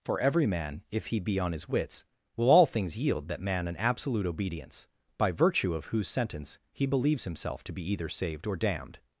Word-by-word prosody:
For - - -2
every 145 +5 +3
man, 80 -5 -3
if 110 +1 -4
he 115 - -1
be 100 +1 -2
on 90 -2 0
his 80 - -6
wits, - - 0 0.3
will 115 +2 +2
all 175 +4 +11
things 100 - -3
yield 75 0 -1
that 85 0 -6
man 95 -2 -2
an 85 - -6
absolute 120 -1 0
obedience, 85 -4 -3 0.3
by - - +2
virtue 90 -4 +3
of 80 - -7
whose 110 -3 -1
sentence 105 - +1 0.2
he 140 - -1
believes 135 +1 +2
himself 85 -4 -3
to - - -7
be 90 - -7
either 85 -6 -3
saved 80 -1 -3
or 100 - -1
damned. 85 -9 -3
95 Hz, 210 wpm, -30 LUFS, 85-115 Hz, 0.3 s, all